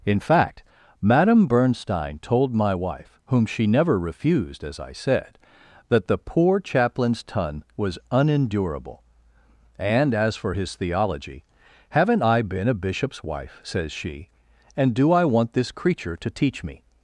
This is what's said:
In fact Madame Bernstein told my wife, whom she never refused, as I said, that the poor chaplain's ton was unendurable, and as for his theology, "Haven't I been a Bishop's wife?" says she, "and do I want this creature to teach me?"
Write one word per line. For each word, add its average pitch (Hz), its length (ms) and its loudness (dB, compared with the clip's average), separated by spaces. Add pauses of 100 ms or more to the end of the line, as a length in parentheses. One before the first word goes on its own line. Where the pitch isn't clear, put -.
In 104 140 2
fact - 440 2 (400)
Madame 180 440 6
Bernstein 110 720 0
told 127 340 0
my 104 220 2
wife, 90 520 -8
whom 120 200 2
she - 180 -2
never 127 320 2
refused, 87 640 -2
as 73 160 -10
I 65 120 -12
said, - 480 -4 (500)
that 113 180 2
the 104 100 0
poor 185 420 0
chaplain's 123 640 0
ton 76 400 -6 (120)
was 98 220 -4 (140)
unendurable, 107 920 0 (760)
and 117 340 0
as 110 220 0
for 95 180 -6
his 90 240 -4
theology, 87 680 -4 (460)
"Haven't 190 320 2
I 113 200 4
been 95 280 -2
a 131 40 2
Bishop's 95 500 -4
wife?" 73 380 -10
says 82 300 -4
she, 76 380 -10 (440)
"and 131 200 2
do 139 180 4
I 175 140 4
want 117 260 2
this 123 180 -2
creature 120 460 -4
to - 140 -8
teach - 340 -2
me?" - 180 -12 (220)